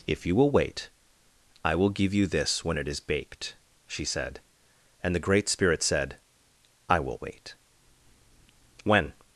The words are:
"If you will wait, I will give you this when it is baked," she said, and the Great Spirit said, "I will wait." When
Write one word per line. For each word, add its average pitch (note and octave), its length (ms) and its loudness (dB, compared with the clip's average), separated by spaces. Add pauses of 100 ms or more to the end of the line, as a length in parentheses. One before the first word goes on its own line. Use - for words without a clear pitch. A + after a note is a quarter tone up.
"If - 180 -4
you F2 100 0
will C#3 140 4
wait, - 400 0 (720)
I D#2+ 120 2
will G2 160 4
give G2 220 0
you G2+ 120 4
this D#2 400 -2
when E2 100 0
it C#2+ 120 -4
is D2 120 -6
baked," - 560 -8 (300)
she - 180 -10
said, - 360 -6 (640)
and F2+ 120 -2
the E2 120 -2
Great G2 200 2
Spirit E2+ 360 2
said, C#2 340 -2 (720)
"I F2 100 4
will C2 220 -6
wait." - 320 -14 (1300)
When G2 300 4 (220)